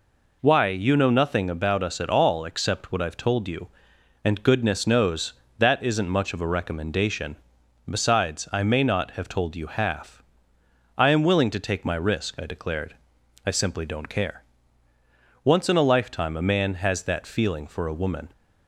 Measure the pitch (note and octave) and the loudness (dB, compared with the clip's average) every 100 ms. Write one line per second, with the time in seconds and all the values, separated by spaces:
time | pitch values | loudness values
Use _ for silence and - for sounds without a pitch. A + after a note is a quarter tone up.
0 | _ _ _ _ C3 D3+ G#2 F#2+ A2 C#3+ | _ _ _ _ 4 4 2 0 2 4
1 | C3 A#2+ C#3+ A2+ F#2 E2+ G2+ G2 F2+ - | 4 4 2 0 -2 0 0 0 -2 -4
2 | F2 A#2+ D#3+ E2 E2 - - F#2 - F2+ | 0 2 2 0 -6 -4 -4 -4 -4 -4
3 | E2+ - A#2+ A#2+ F#2 E2 - _ _ _ | -4 -2 -2 0 -2 -8 -10 _ _ _
4 | _ _ G#2+ G#2 - B2+ A2+ F#2+ - A#2+ | _ _ 0 2 4 4 2 0 2 2
5 | G2 E2 - - _ - A2+ C3+ B2 A2 | 2 0 -8 -12 _ 2 2 2 -2 -2
6 | F2+ F#2+ F#2+ F2+ E2+ F2 - E2 D#2 D2+ | 0 0 -2 -4 -2 -2 -4 -8 -4 -2
7 | G#2+ - D2 D2 _ _ _ _ - F#2 | -2 -4 -10 -12 _ _ _ _ -8 -4
8 | - A2+ F2 D#2 - G2+ G2+ B2+ C3+ F#2+ | 2 2 0 -6 -6 -2 2 2 2 0
9 | - - F2+ - F2 D#2+ D2+ - G#2 D2+ | -2 -8 -6 -4 -4 -6 -8 -4 -4 -4
10 | - - _ _ _ _ _ _ _ - | -12 -20 _ _ _ _ _ _ _ 2
11 | C3 D#3 D#3 F3+ A#2 G#2 - G2 F#2 E2 | 4 4 4 4 2 0 -4 -4 -4 -2
12 | F#2 F#2 - - E2 F2+ - D#2 D#2 - | -2 -2 -6 -12 -12 -8 -6 -6 -8 -16
13 | _ _ _ _ - - F#2+ E2 E2 D#2 | _ _ _ _ -6 -2 -4 -4 -8 -8
14 | D2+ - F#2+ - _ _ _ _ _ _ | -6 -4 -6 -8 _ _ _ _ _ _
15 | _ _ _ _ C3 F3 - F3 C#3 B2+ | _ _ _ _ 2 4 4 4 6 4
16 | A2+ - D#2+ D#2+ F#2 G2+ G2 F#2 G2 F#2 | 0 -6 -4 0 0 2 0 0 -2 -2
17 | - E2+ - - A2 D#2 D2+ - E2 D#2 | -4 -6 -4 -2 -2 -2 -8 -6 -6 -2
18 | F#2+ D2+ D#2+ _ _ _ | -4 -4 -10 _ _ _